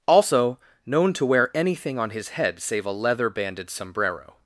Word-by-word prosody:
Also, 125 Hz, -11 st, +6 dB, 0.3 s
known 165 Hz, +9 st, +3 dB
to 145 Hz, -, 0 dB
wear 125 Hz, -1 st, +4 dB
anything 160 Hz, -5 st, -1 dB
on 115 Hz, -1 st, -1 dB
his 110 Hz, -1 st, -8 dB
head -, -, -2 dB
save 105 Hz, -, -3 dB
a 100 Hz, -, -3 dB
leather 120 Hz, +3 st, 0 dB
banded 95 Hz, -3 st, -6 dB
sombrero. 95 Hz, -2 st, -4 dB
120 Hz, 175 wpm, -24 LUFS, 105-140 Hz, 0.3 s, Also